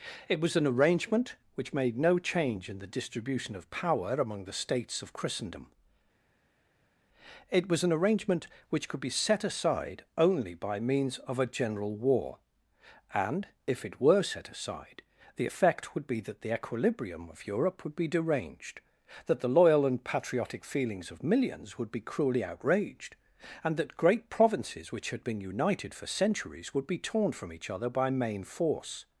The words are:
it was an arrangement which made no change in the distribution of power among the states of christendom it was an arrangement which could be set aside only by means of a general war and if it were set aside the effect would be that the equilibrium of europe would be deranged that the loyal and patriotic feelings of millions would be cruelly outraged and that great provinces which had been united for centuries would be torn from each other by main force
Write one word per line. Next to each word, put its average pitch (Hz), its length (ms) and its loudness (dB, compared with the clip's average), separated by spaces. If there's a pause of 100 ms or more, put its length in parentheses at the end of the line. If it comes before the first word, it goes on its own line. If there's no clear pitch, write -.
(260)
it 165 140 0
was 165 140 0
an 151 120 4
arrangement 170 680 4 (200)
which - 180 -6
made 127 240 0
no 170 200 4
change 131 520 -2
in 98 100 -10
the 98 160 -14
distribution 120 600 -6
of 90 140 -14
power 120 440 0
among 107 320 -2
the 95 140 -8
states - 420 -4
of 101 120 -14
christendom - 580 -8 (1800)
it 185 200 2
was 170 140 2
an 180 100 4
arrangement 185 540 2 (220)
which - 200 -2
could 143 100 -6
be 135 100 -4
set - 340 0
aside 110 600 -2 (140)
only 160 360 2
by 101 260 -4
means 131 400 0
of 127 200 -4
a 131 60 4
general 107 500 -2
war 107 440 2 (760)
and 110 340 0 (180)
if 131 180 -2
it 101 180 -8
were 175 200 8
set - 280 -6
aside - 520 -12 (360)
the 139 100 -2
effect - 480 2
would 151 100 -4
be 117 160 -2
that 104 200 -12
the 110 120 -2
equilibrium 113 760 -2
of - 180 -14
europe 131 360 -2
would 156 120 -8
be 165 120 -2
deranged 151 720 -2 (440)
that 147 140 2
the 123 100 0
loyal 151 360 8
and 127 180 0
patriotic 123 600 -4
feelings 110 460 -4
of - 140 -12
millions 202 540 0
would 110 140 -4
be 117 100 -4
cruelly 127 420 0
outraged 127 720 -2 (480)
and 160 140 0
that 156 200 -4
great 190 320 4
provinces 196 640 2
which - 180 -6
had 120 140 -6
been 110 180 -4
united 104 540 -2
for - 120 -12
centuries 185 680 -2
would 139 120 0
be 175 140 -2
torn 214 320 0
from 90 200 -8
each 82 200 -10
other 101 180 -2
by 131 220 2
main 113 320 0
force - 640 -4 (140)